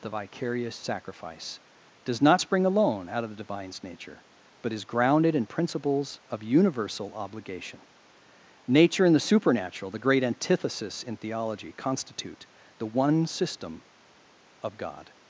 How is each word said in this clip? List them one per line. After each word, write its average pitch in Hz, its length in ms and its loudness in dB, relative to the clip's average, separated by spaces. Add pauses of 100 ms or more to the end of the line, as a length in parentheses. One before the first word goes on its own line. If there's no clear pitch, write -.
'The 117 80 -8
Vicarious 117 680 -6
Sacrifice' - 840 -10 (460)
does 120 160 -2
not 160 200 6
spring 185 260 0
alone 180 440 2
out 117 160 -4
of 110 60 -10
the 107 60 -14
divines 101 460 -10
nature, 87 420 -16 (380)
but 113 100 -4
is 107 120 -6
'Grounded 147 500 4
in 120 120 0
Principles 143 760 -2 (100)
of 110 140 -8
Universal 117 680 2
Obligation.' 98 680 -10 (840)
'Nature 170 360 6
and 170 120 8
the 135 40 6
Supernatural' 107 720 2
the 110 60 -8
great 131 260 4
antithesis 120 760 -2
in 113 140 -8
theology 110 560 -6
constitute - 760 -8 (320)
'The 113 80 -6
One 143 400 2
System 87 600 -6 (760)
of 110 160 -8
God.' 73 340 -12 (180)